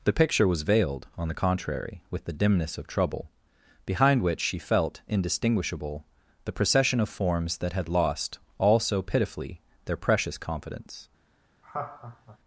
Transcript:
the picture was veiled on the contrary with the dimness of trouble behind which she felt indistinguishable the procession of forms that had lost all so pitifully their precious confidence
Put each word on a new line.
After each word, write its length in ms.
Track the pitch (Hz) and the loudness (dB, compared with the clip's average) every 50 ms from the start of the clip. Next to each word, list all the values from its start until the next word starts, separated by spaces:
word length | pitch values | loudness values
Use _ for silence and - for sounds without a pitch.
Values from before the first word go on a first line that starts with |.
| - | 2
the 100 | 104 101 | 2 4
picture 340 | - 160 156 - - 107 | 4 2 4 4 4 4
was 160 | 92 90 78 76 | 4 4 2 2
veiled 440 | 90 104 113 95 73 69 65 - - _ | 2 2 4 2 0 -2 -8 -10 -12 _
on 120 | - 85 | -6 -4
the 120 | 82 80 - | -4 -2 0
contrary 600 | - 92 90 87 - - 71 - - - - - _ _ | 2 2 2 0 -2 -4 -4 -4 -6 -8 -12 -14 _ _
with 160 | - 92 - | -8 -6 -6
the 80 | - 80 | -6 -2
dimness 460 | 82 104 104 101 90 80 78 - - | 0 2 4 4 4 2 -2 -6 -10
of 80 | - | -10
trouble 420 | - - 104 92 76 69 - - - _ _ _ _ _ _ _ _ _ _ _ | -4 0 0 0 0 -2 -8 -10 -12 _ _ _ _ _ _ _ _ _ _ _
behind 380 | - 92 87 135 139 139 127 92 | -6 2 4 4 4 4 4 2
which 180 | 87 82 - | 2 0 0
she 160 | - - - | -2 -4 -4
felt 440 | 85 - - 117 98 82 80 - - _ | -6 -2 2 2 2 2 0 -4 -10 _
indistinguishable 960 | - 107 98 87 90 - - - 117 117 101 87 - - 76 78 73 73 73 - _ _ _ _ _ _ _ _ | -2 0 0 0 0 -2 0 0 2 2 2 0 -2 -6 -6 -6 -6 -8 -8 -12 _ _ _ _ _ _ _ _
the 80 | - - | -8 -2
procession 460 | - 104 - - 135 131 - - 120 | 0 0 4 4 2 2 2 2 0
of 80 | 107 | 0
forms 520 | - - - 101 90 85 85 82 85 - - | -2 -2 -2 0 0 2 0 -2 -2 -4 -4
that 140 | 92 87 82 | -4 -4 -2
had 140 | 95 85 | -4 -4
lost 520 | 78 85 87 85 78 73 - - - - - - _ _ | 0 2 2 2 2 0 -2 -6 -10 -10 -14 -20 _ _
all 220 | - 95 104 110 117 | 2 4 4 6 4
so 240 | - - 104 98 92 | 4 0 -2 -2 -2
pitifully 580 | - - 131 107 - - - 71 - 85 - _ _ _ _ _ | 0 0 0 0 0 -4 -10 -8 -8 -10 -14 _ _ _ _ _
their 120 | - 85 | -6 -6
precious 420 | - - - 110 101 - 80 - - | -2 2 2 2 2 0 -4 -8 -8
confidence 680 | - - 80 76 - - - - - - - - - _ _ _ _ _ _ _ _ _ _ _ _ - - 147 - - - - - 117 117 _ _ 110 107 _ _ | -6 -6 -6 -6 -6 -8 -12 -12 -12 -16 -18 -20 -20 _ _ _ _ _ _ _ _ _ _ _ _ -10 -8 -8 -8 -8 -12 -16 -16 -18 -18 _ _ -20 -20 _ _